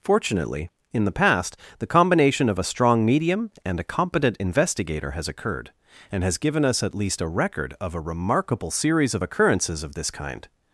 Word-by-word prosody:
Fortunately, 90 - 0 0.2
in 110 -4 +1
the 100 - 0
past, - - +2 0.2
the - - -6
combination 160 -7 +5
of 100 -3 -1
a - - -1
strong 120 0 +3
medium 175 - +1
and 90 -2 -4
a - - -4
competent 165 - 0
investigator 80 -6 -1
has 80 +1 -6
occurred, - - -7 0.4
and 95 -3 -3
has 95 -3 +1
given 150 - 0
us 125 -4 +2
at 100 - -3
least 100 -3 -2
a 90 - -3
record 80 - -3
of 90 -2 -6
a 85 - -5
remarkable 85 0 -2
series 150 - +2
of 100 - -2
occurrences 85 -2 +1
of 75 -3 -11
this - - -4
kind. - - -11
100 Hz, 185 wpm, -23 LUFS, -, 0.4 s, combination